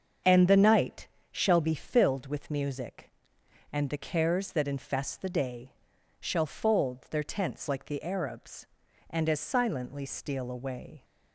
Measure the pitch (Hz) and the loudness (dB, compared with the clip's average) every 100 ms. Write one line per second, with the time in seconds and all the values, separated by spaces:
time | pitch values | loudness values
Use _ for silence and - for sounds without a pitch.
0 | _ _ 185 180 180 196 208 220 131 - | _ _ 4 6 8 8 8 6 2 -8
1 | - _ _ - - 175 156 160 - 247 | -20 _ _ -4 2 4 2 -4 0 4
2 | 170 135 127 143 - 147 143 131 120 - | 4 2 -4 -8 -4 -2 -2 -4 -8 -12
3 | - _ _ _ _ _ _ 147 143 147 | -20 _ _ _ _ _ _ -4 -2 -4
4 | - 170 160 180 196 165 139 139 - 135 | -4 0 2 0 -2 -2 -2 -4 -4 -4
5 | 139 - 190 175 127 123 127 _ _ _ | -4 -8 -4 -2 -2 -6 -16 _ _ _
6 | _ _ - 175 156 - 220 214 135 127 | _ _ -6 -2 -4 -2 0 2 0 -4
7 | - 156 151 - 165 - - 135 - 147 | -6 -6 -4 -4 -4 -4 -6 -6 -4 -6
8 | 165 190 139 117 - - - _ _ _ | -4 -4 -4 -8 -16 -20 -20 _ _ _
9 | - 165 160 151 - 254 240 143 127 143 | -6 -2 0 0 0 0 0 -2 -6 -8
10 | 139 - - 135 123 123 131 127 131 151 | -8 -8 -6 -4 -4 -6 -6 -8 -12 -18
11 | _ _ _ | _ _ _